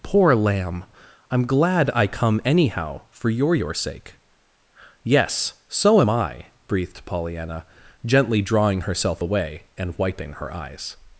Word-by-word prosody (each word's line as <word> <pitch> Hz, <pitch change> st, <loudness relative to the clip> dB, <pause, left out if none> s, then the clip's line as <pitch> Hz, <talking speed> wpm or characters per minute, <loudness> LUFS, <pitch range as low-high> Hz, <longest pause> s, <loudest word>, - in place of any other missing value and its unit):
"Poor 190 Hz, -7 st, +5 dB
lamb! 95 Hz, -5 st, 0 dB, 0.4 s
I'm 125 Hz, -1 st, +1 dB
glad 150 Hz, +3 st, +3 dB
I 100 Hz, -, +3 dB
come, 110 Hz, +1 st, 0 dB
anyhow, 120 Hz, -, +1 dB
for 115 Hz, -, -3 dB
your 140 Hz, +9 st, +2 dB
your 155 Hz, -, -3 dB
sake." -, -, -6 dB, 0.9 s
"Yes, -, -, +2 dB
so 205 Hz, 0 st, +6 dB
am 110 Hz, -, +5 dB
I," 120 Hz, 0 st, -2 dB, 0.2 s
breathed 90 Hz, -2 st, -4 dB
Pollyanna, 80 Hz, -2 st, -7 dB, 0.4 s
gently 115 Hz, -4 st, +3 dB
drawing 105 Hz, -3 st, +1 dB
herself 85 Hz, -, -2 dB
away 85 Hz, -4 st, -3 dB
and 90 Hz, -3 st, -7 dB
wiping 95 Hz, 0 st, -4 dB
her -, -, -10 dB
eyes. -, -, -10 dB
105 Hz, 135 wpm, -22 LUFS, 90-135 Hz, 0.9 s, so